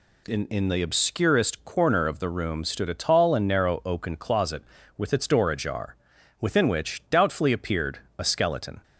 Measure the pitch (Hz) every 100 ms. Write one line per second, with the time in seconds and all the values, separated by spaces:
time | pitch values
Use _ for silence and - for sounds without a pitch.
0 | _ _ - 107 101 104 95 90 85 -
1 | - - 170 135 104 - - - 165 98
2 | 78 76 90 87 82 80 78 - 87 87
3 | - 165 170 131 98 98 92 87 - 87
4 | 90 80 - 113 85 76 - - - -
5 | 104 135 - 135 90 73 - 65 50 -
6 | _ _ _ _ 107 202 156 82 - -
7 | _ 165 190 - 147 113 - 92 71 69
8 | - - 92 - 92 69 - 82 _